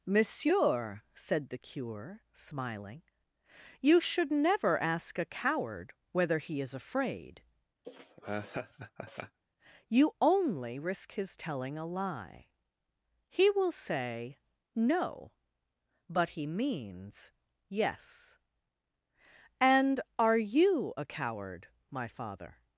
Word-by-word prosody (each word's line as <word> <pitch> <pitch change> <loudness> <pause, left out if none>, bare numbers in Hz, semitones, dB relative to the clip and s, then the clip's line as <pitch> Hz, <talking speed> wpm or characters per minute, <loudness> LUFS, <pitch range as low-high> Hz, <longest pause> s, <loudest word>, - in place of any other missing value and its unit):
"Monsieur," 195 - +2
said 145 -5 -3
the 125 - -9
cure, 135 - -11
smiling, 125 - -9 0.8
"you 320 +6 +8
should 340 -2 +2
never 330 +8 +3
ask 165 +1 -2
a - - -2
coward - - -2 0.2
whether 175 -3 +2
he 150 -1 -6
is 135 -1 -5
afraid, 255 - -5 2.5
you 275 +7 +5
only 255 - +3
risk 185 +6 -6
his 195 -4 -6
telling 140 -2 -6
a 160 - -7
lie. 185 +3 -7 0.8
He 380 +3 +6
will 385 -3 +1
say 125 - -5 0.4
'No,' 280 +11 0 0.7
but 175 -1 +1
he 155 -5 -7
means 125 - -5 0.4
'Yes.'" 485 - -4 1.2
"And 265 +1 +6 0.2
are 225 -1 +6
you 290 - +3
a 145 - -5
coward, 100 - -7 0.2
my - - -6
father?" - - -12
180 Hz, 95 wpm, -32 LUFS, -, 2.5 s, you